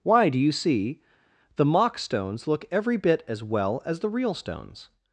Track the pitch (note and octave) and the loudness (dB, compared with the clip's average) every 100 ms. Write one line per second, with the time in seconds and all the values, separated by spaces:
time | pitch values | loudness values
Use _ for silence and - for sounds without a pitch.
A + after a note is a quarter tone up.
0 | F3+ A#3 G3 B2+ D3 D3 F3+ A#2 G#2+ D#3 | 4 4 4 2 0 0 0 0 0 -6
1 | _ _ _ _ _ - C#3+ E3+ A3+ - | _ _ _ _ _ 0 2 4 2 -2
2 | - A2 G2 A2 - D3+ - F#3 A3+ A#3 | -4 -4 -2 -6 -2 -4 -2 -4 -2 0
3 | F3+ D#3+ - A2 G#2+ G#2+ G2 A2+ - E3 | 2 0 -2 -10 -2 0 0 -2 -6 -4
4 | G#3+ A#3 B3+ E3+ - D#2+ G1+ - - _ | -4 -2 -4 -6 -8 -10 -12 -20 -20 _
5 | _ | _